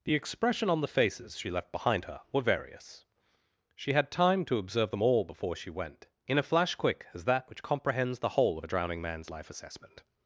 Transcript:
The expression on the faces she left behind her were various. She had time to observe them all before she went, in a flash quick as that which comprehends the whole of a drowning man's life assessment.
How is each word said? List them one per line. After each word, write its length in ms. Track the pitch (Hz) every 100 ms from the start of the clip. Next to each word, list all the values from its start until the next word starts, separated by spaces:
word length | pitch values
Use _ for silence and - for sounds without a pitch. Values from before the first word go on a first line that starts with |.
The 120 | -
expression 520 | 151 - - 233 - 208
on 140 | 160
the 60 | 143
faces 500 | - 110 - 92 -
she 140 | 95
left 200 | 87 -
behind 340 | - 123 98
her 160 | - 69 -
were 100 | 135
various. 640 | 117 85 67 - - - _ _ _ _ _ _ _
She 180 | - -
had 160 | 139 139
time 360 | - 180 190
to 120 | 170 120
observe 320 | 92 110 107
them 140 | 104
all 220 | 117 120
before 300 | 87 82 92
she 140 | 82 -
went, 380 | 82 80 - - _
in 140 | - 139
a 40 |
flash 300 | 135 165 175
quick 320 | - 135 - -
as 120 | 90
that 220 | 85 127 -
which 140 | -
comprehends 560 | - 143 143 127 127 123
the 120 | 107
whole 280 | - 117 78
of 80 |
a 40 | 80
drowning 340 | 92 87 85
man's 300 | 82 82 80
life 200 | 80 -
assessment. 540 | - 76 - - - _ _